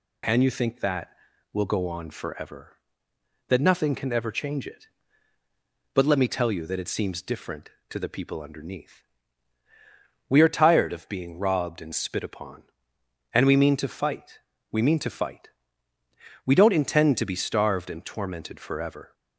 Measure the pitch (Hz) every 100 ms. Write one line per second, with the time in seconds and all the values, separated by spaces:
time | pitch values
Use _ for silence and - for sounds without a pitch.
0 | _ _ - 120 131 - 120 - 98 92
1 | 85 _ _ _ _ 104 101 101 90 85
2 | 82 - 85 - 78 71 69 _ _ _
3 | _ _ _ _ _ 127 160 180 151 143
4 | 135 120 113 - 143 143 131 - - _
5 | _ _ _ _ _ _ _ _ _ -
6 | 139 143 127 - 120 95 80 92 90 -
7 | 101 87 - - - 76 - _ _ 101
8 | 87 - 87 85 76 76 80 95 - -
9 | _ _ _ _ _ _ _ _ - _
10 | _ _ _ 135 156 - 160 160 82 85
11 | - 95 87 85 98 95 87 82 82 -
12 | - 107 - - 71 - _ _ _ _
13 | _ _ _ 120 135 139 143 139 135 -
14 | 151 - - - _ _ _ 110 123 160
15 | 117 - 69 - - _ _ _ _ _
16 | _ _ - - - 143 220 170 139 151
17 | 156 127 151 95 - 110 107 95 87 85
18 | - - 95 85 80 - - 78 82 76
19 | - _ _